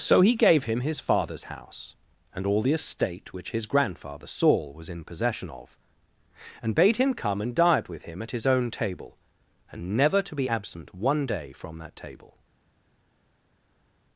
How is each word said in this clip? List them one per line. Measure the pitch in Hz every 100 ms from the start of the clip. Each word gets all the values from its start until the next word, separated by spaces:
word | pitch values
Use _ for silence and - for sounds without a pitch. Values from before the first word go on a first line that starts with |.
So | - 185
he | 190
gave | 233 208 160
him | 120 117
his | 131 156
father's | - 104 82 80
house, | - 67 60 - - - _ _ _
and | 92 98
all | 104
the | 117
estate | 156 - - 101 87 -
which | 92 -
his | 113 110
grandfather | 139 123 82 73 71
Saul | - - 160 107 73
was | 73 82
in | 87
possession | 78 82 117 - 87
of, | 64 62 _ _ _ _ _ _ - - -
and | 110
bade | 110 196 233
him | 269
come | - 104 101
and | 113
diet | 120 175 135 -
with | 80
him | - 85
at | 110
his | 120 135
own | 127 123
table, | - 110 85 64 _ _ _ _ _ _
and | 82 87
never | 110 147 196
to | 190
be | 143 123
absent | 113 - 85 78
one | 90 117 151 131
day | 95 71
from | - 85 80
that | 80 -
table. | 76 67 - _ _ _ _ _ _ _ _ _ _ _ _ _ _ _ _ _ _